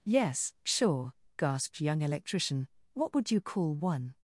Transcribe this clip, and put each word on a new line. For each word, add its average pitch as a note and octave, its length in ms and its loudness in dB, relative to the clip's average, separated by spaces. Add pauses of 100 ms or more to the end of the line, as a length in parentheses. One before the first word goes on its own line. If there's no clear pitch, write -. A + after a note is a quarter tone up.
"Yes, G#3 500 2 (100)
sure," C3+ 500 0 (240)
gasped C#3 440 -2
Young D3+ 200 2
Electrician, D3 680 -2 (260)
"what D4+ 200 -2
would C#4 160 0
you A3 120 2
call D#3+ 340 -2
one?" D3 400 -4 (240)